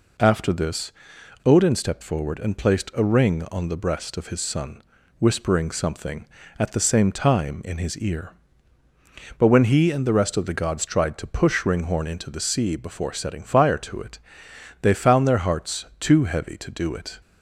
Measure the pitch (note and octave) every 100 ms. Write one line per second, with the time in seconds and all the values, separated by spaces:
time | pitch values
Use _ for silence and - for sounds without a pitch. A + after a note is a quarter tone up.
0 | _ - A2 G#2+ - E2+ D#2+ - - _
1 | - - - - B2+ D#3+ F3+ B2+ - E2
2 | - D#2+ D2+ D#2 A2 F#2+ G#2+ G2 - -
3 | G#2+ A#2 B2 E2 E2 F#2 E2+ E2 F2+ D#2
4 | - - - F2 - D#2+ C2+ - _ _
5 | _ _ A2+ - - F2+ D#2+ - E2 D2
6 | - D2 - - - - G#2+ G#2 - A#2
7 | G2 - C#3 A#2 D2 C#2 - E2 E2+ -
8 | G#2+ D#2+ - _ _ _ _ _ _ _
9 | _ - - - A2+ B2 A2+ C#3+ E3 C#3+
10 | B2+ G#2+ G2 - F2+ E2 E2 D#2+ - F#2+
11 | D#2 - - - E3+ - G2 F2 E2 E2+
12 | D#2 E2+ - D#2+ - - A2 D#2 - -
13 | D2 - D2+ D#2 - B2+ D3 D2+ - -
14 | - - _ - - - - - G2+ F#2+
15 | A#2+ C3 C3+ A#2+ F2 D#2+ - - - -
16 | - D#3 G#2 E2 - - - - E2+ C2
17 | - - _ _